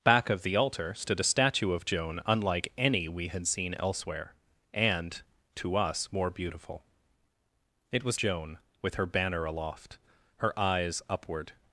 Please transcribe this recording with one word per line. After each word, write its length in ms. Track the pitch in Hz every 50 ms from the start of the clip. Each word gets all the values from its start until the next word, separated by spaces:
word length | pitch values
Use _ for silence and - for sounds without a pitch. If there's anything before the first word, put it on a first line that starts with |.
| _
Back 280 | 117 117 120 - -
of 100 | 104 90
the 140 | - 95 92
altar 400 | 101 131 135 - - 82 82 104
stood 240 | - - - 107 90
a 40 | 92
statue 500 | - - 135 131 135 - - - 95 87
of 120 | 85 -
Joan 360 | - 98 85 82 80 80 87 -
unlike 480 | - 113 110 101 95 87 87 - - _
any 320 | - 123 139 131 92 82
we 200 | 80 85 87 85
had 200 | 85 90 92 87
seen 280 | - - - 92 90 90
elsewhere, 580 | - - 95 95 - - 95 80 78 - - - _ _ _ _ _ _ _ -
and 480 | 104 113 110 92 85 85 85 - - - _ _ _ _ _ _
to 200 | - - 92 90
us 340 | 101 101 80 78 - - -
more 200 | - 95 92 90
beautiful. 520 | 90 - 90 85 78 78 - - 85 80 _ _ _ _ _ _ _ _ _ _ _ _ _ _ _ _ _ _ _ _ _ _
It 120 | - 123 127
was 140 | 123 110
Joan 440 | - - 104 92 85 78 78 78 - _ _ _ _ -
with 120 | 120 -
her 120 | - 95
banner 380 | 87 - 95 92 92 90 82 80
aloft, 520 | 80 80 80 80 80 - - - - - _ _ _ _ _ _ _ _
her 200 | _ - 110 - 107
eyes 420 | 101 95 92 90 87 87 85 - - -
upward. 440 | 98 - - - 82 78 78 - - _ _ _